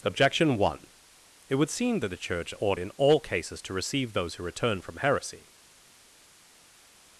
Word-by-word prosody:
Objection 140 0 +4
one: 100 - 0 0.6
It 135 - 0
would 150 +2 +3
seem 240 +3 0
that 105 - -3
the 90 - -9
Church 85 -1 -5
ought 95 -2 +1
in 90 +4 -7
all 145 +2 +6
cases - - -5
to - - -9
receive 115 +6 -2
those 85 -4 -3
who 90 - -10
return 100 +2 -1
from - - -14
heresy. - - -1
120 Hz, 160 wpm, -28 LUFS, 90-140 Hz, 0.6 s, all